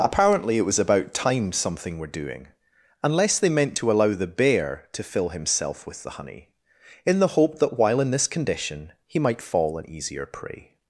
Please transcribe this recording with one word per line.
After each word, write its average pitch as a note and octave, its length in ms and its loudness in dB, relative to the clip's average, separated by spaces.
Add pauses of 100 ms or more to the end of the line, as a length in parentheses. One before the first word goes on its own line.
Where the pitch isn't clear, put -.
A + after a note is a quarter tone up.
Apparently A2+ 540 4
it G#2 80 2
was G2+ 140 0
about G2 340 2
time B2 380 0
something E2+ 480 -4
were D#2+ 200 -8
doing, C2 280 -8 (560)
unless E3+ 340 0
they F#3+ 120 2
meant D3 280 0
to A#2 160 0
allow G#2+ 220 4
the F#2 140 -2
bear E2+ 680 0
to G#2+ 100 -10
fill F2+ 260 -2
himself D2+ 560 -4
with - 180 -14
the - 80 -10
honey, - 360 -16 (580)
in F#3 140 2
the F#3+ 160 4
hope D#3 240 4
that B2+ 180 2
while A#2 220 4
in C3+ 100 2
this B2+ 160 0
condition E2 680 -6 (140)
he - 100 -6
might B2+ 240 0
fall D#2+ 380 0
an - 120 -12
easier C#2+ 360 -10
prey. - 500 -14 (140)